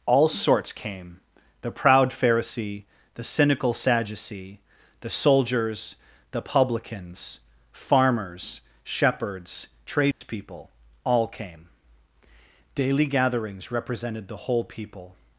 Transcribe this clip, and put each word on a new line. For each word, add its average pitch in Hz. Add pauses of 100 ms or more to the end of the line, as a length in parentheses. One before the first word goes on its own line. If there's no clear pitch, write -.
All 135
sorts 127
came, 90 (440)
the 120
proud 131
Pharisee, 113 (320)
the 120
cynical 139
Sadducee, 104 (400)
the 117
soldiers, 120 (360)
the 120
publicans, 110 (320)
farmers, 117 (220)
shepherds, 101 (180)
tradespeople 104 (340)
all 120
came. 85 (1040)
daily 139
gatherings 120
represented 117
the 104
whole 120
people. 95 (220)